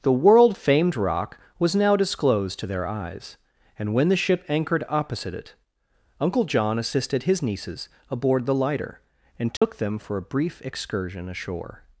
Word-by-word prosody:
The 135 - +4
world 210 - +8
famed 150 +2 +3
rock 95 -5 -2 0.2
was 170 +1 +2
now 205 0 +5
disclosed 130 - +1
to - - -6
their 95 -2 -4
eyes, 100 -5 -9 0.4
and 105 0 -4
when 135 +8 +3
the 195 - +5
ship 185 -1 +1
anchored 160 +1 0
opposite 150 -6 -3
it - - -13 0.7
Uncle 185 - +2
John 115 - 0
assisted 130 +2 -2
his 185 +1 +1
nieces 105 -7 -5 0.2
aboard 130 -1 0
the 135 - +2
lighter 135 +1 -3 0.4
and 115 -1 -3
took 225 - 0
them 110 -1 -4
for 105 -1 -6
a 95 -1 -8
brief 150 - -3
excursion 95 -8 -6
ashore. 90 - -9
135 Hz, 165 wpm, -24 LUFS, 105-170 Hz, 0.7 s, world